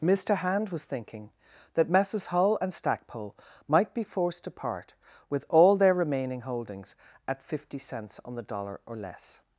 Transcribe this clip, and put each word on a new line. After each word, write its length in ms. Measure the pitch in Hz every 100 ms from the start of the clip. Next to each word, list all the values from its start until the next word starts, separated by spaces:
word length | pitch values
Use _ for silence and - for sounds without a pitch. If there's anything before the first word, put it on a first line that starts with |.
Mister 300 | 165 190 -
Hand 360 | 196 180 196 214
was 160 | 170
thinking 440 | - 127 107 107 107 _ _ - -
that 120 | - 156
Messrs 400 | 185 202 214 -
Hull 300 | 175 196 220
and 100 | 185
Stackpole 640 | - 156 113 - 117 104 - - - -
might 260 | 156 214
be 80 | -
forced 440 | 214 - 175 - 175
to 40 |
part 440 | - 127 92 - _ - - _
with 160 | 143 -
all 260 | 160 180 196
their 180 | 190
remaining 460 | 180 160 135 127 127
holdings 540 | 120 123 113 98 95 - - - -
at 160 | 135
fifty 340 | - 147 - 135
cents 400 | - 120 107 -
on 120 | - 120
the 60 |
dollar 380 | 107 104 101 98 -
or 100 | 113
less. 460 | 95 - - - _